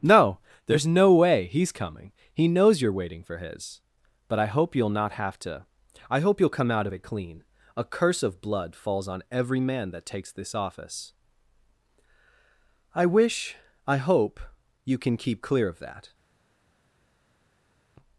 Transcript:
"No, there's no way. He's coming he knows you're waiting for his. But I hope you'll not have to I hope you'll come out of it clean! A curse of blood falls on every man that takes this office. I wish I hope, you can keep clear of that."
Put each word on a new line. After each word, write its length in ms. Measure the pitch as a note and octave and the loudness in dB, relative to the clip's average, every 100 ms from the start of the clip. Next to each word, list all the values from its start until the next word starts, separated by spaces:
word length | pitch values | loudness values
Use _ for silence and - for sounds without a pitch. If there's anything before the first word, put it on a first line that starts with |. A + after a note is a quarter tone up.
"No, 380 | D#3 G#3+ A2+ F2+ _ - | 8 6 6 0 _ -16
there's 220 | - D3+ D3+ | 0 0 2
no 260 | F3 G3 | 6 8
way. 320 | F3 F3 C#3 | 8 6 4
He's 260 | F2+ C3+ F3+ | 0 -2 -2
coming 400 | - F2+ D2+ G2 _ _ | -4 -10 -10 -20 _ _
he 140 | - E3 | 0 2
knows 340 | F3 G#3 F3+ | 6 6 6
you're 120 | A#2+ | 0
waiting 280 | F#2+ F2 E2 | 0 -6 -10
for 160 | - E2+ | -12 -12
his. 440 | E2+ - - - _ _ _ _ _ | -10 -12 -16 -18 _ _ _ _ _
But 100 | G#2+ | -2
I 60 | G#2+ | 0
hope 260 | A#2+ E3 | 0 0
you'll 160 | C3 G#2+ | 0 0
not 220 | G#2 G#2 | -2 -4
have 260 | - G2 - | -4 -8 -8
to 280 | F2+ D2+ - _ _ - - | -12 -12 -16 _ _ -20 -4
I 120 | C3+ | -2
hope 180 | E3+ F3 | 0 2
you'll 100 | F3 | 0
come 220 | - B2 | 0 -2
out 160 | A2 | -2
of 80 | G2+ | -4
it 100 | F#2 | -8
clean! 460 | - G#2+ F2 E2 _ _ _ - | -10 -10 -10 -16 _ _ _ -10
A 80 | |
curse 380 | A#2 - F3 F3+ | -8 0 0 0
of 180 | A2 F#2 | -4 -4
blood 340 | G#2 G2+ E2+ | -6 -6 -6
falls 320 | - - G2 F#2+ | -10 -4 -4 -4
on 160 | F#2 - | -10 -6
every 300 | B2+ B2 C3 | -6 -2 -2
man 300 | C3 C3 F#2+ | -2 -4 -6
that 140 | E2+ | -10
takes 280 | - G2+ F2+ | -10 -12 -10
this 200 | - F#2+ | -14 -8
office. 600 | A2 F#2+ - - - - _ _ _ _ _ _ _ _ _ _ _ _ _ _ _ _ _ _ | -6 -6 -10 -16 -16 -16 _ _ _ _ _ _ _ _ _ _ _ _ _ _ _ _ _ _
I 120 | E3 | 0
wish 500 | F3 G3+ A#3 - - - _ _ - | 2 4 2 0 -10 -16 _ _ -2
I 80 | |
hope, 460 | - C3+ E3+ G#2 - - _ _ _ | -2 2 2 2 -4 -20 _ _ _
you 140 | - C3 | -4 -2
can 180 | C3 | 0
keep 260 | A#2 - G#2+ | -2 -2 -6
clear 280 | - C3+ G2+ | -2 -2 -2
of 100 | E2 | -4
that." 300 | B1 - - _ _ _ _ _ _ _ _ _ _ _ _ _ _ _ _ _ _ _ _ | -16 -16 -20 _ _ _ _ _ _ _ _ _ _ _ _ _ _ _ _ _ _ _ _